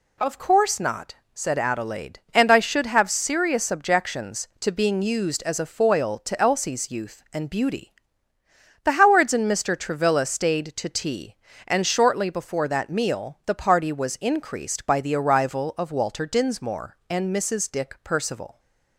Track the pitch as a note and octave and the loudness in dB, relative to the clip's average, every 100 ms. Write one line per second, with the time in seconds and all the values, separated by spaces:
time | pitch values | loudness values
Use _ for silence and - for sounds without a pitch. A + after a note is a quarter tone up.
0 | _ _ C4+ - - F#4+ G#4 - D#3+ A2 | _ _ -6 -6 4 4 4 -2 -4 -6
1 | - - _ - F3 C#3+ A#2+ A#2+ A2+ G#2 | -12 -20 _ -8 -4 0 0 -2 -4 -8
2 | C#2 - _ A3 A3+ A3+ A3 C#4+ A#3+ A#3 | -10 -16 _ 2 6 6 4 -2 2 2
3 | G3 - - D#4 F4 B3 - E3 D3 F3+ | 2 -2 -2 -2 0 -2 -2 -6 0 0
4 | - C#3 G2+ G#2 - _ G#3+ F3+ G#3+ G3 | 0 -10 -8 -10 -12 _ -4 0 0 0
5 | G#3 A#3 F#3 C#3+ E3 E3 D#3+ - A3+ F3+ | -2 -2 -2 -4 -6 -6 -6 0 2 2
6 | A#2 G#2+ - A#3+ A3+ C#4 - B2+ - A#2+ | 0 -4 -8 0 2 2 -2 -6 -6 -6
7 | G#2+ - _ D#3 D3+ F#3+ C4 A#2 - _ | -8 -14 _ -8 -6 -2 -2 -4 -12 _
8 | _ _ _ _ _ _ _ _ - C#4+ | _ _ _ _ _ _ _ _ -2 6
9 | G4+ G4 C#4+ A#3+ G#3+ G3+ - F3 - D3+ | 8 8 4 0 0 0 -2 -4 -4 0
10 | E3 D#3 C3 - E3+ D#3 D#3 - E3+ - | 2 2 0 0 0 0 -4 -10 -6 -6
11 | D#3+ A2+ C#2+ _ _ - - F#3 F#3 - | -6 -8 -12 _ _ -20 -2 0 2 4
12 | A#3+ E3+ F#3+ E3+ - E3+ D3 C#3 - F#3 | 4 4 -4 -6 -6 -4 0 -2 -2 -2
13 | A3+ G#2+ A2 - - G3 - F3 D#3 C#3+ | 0 -2 -6 -10 -6 -2 4 4 2 -2
14 | C3 - G#3+ D4+ - G2+ C#2 - - C#3+ | -4 -2 -2 -2 -4 -10 -8 -6 0 0
15 | C#3 D3 C#3+ C3+ C3 C3+ D3 - E3+ D3 | 2 0 4 4 2 -2 -6 -6 -6 -2
16 | G#2+ - D#3 A#3 C4 A3+ B2 F#2 - _ | -2 -4 -2 0 0 -4 -6 -8 -10 _
17 | _ F3+ F#3 G3 - A3 - C3+ C3 - | _ -4 -2 -2 -2 -4 -4 -6 -6 -12
18 | - D#3+ - A#2+ - _ _ _ _ | -4 -4 -2 -10 -14 _ _ _ _